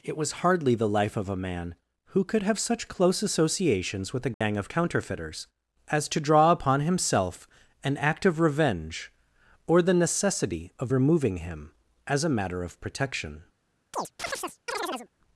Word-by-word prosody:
It - - -7
was 150 -2 -1
hardly 175 -8 +3
the 115 -2 +1
life 105 +1 0
of 100 -3 -4
a 100 - -4
man 90 -2 -7 0.3
who 190 +1 +1
could 220 -2 0
have 220 +1 0
such 235 0 -1
close 180 0 +2
associations 155 - +1
with 130 - -5
a - - -1
gang 105 -1 -2
of 100 -1 -5
counterfeiters 95 - -3 0.4
as 150 -1 +1
to 175 - -1
draw 155 +2 +7
upon 140 -5 +2
himself 170 - 0 0.4
an 140 +1 -1
act 150 +6 0
of 180 -4 +4
revenge 140 - 0 0.6
or 170 +2 +7
the 185 +1 +3
necessity 170 - +1
of 130 -1 -3
removing 135 - +3
him 80 -3 -12 0.4
as 140 +3 +1
a 175 - +1
matter 95 - -2
of 85 -3 -11
protection. 80 +1 -6
140 Hz, 150 wpm, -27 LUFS, -, 0.6 s, draw